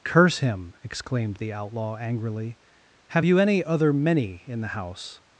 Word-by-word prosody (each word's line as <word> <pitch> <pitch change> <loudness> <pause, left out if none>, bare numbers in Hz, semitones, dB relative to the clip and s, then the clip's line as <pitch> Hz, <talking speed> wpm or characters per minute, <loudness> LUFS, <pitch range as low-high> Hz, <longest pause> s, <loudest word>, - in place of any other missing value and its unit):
"Curse 170 0 +6
him!" 100 - -3
exclaimed 110 -6 -5
the 110 0 -7
outlaw 110 +1 -7
angrily. 115 -1 -6 0.5
"Have 165 -1 +2
you 180 +2 +6
any 200 -2 +5
other 155 -2 +3
many 140 - +1
in 120 -3 -7
the 110 - -5
house?" 95 -4 -9
115 Hz, 155 wpm, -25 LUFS, 110-160 Hz, 0.5 s, Curse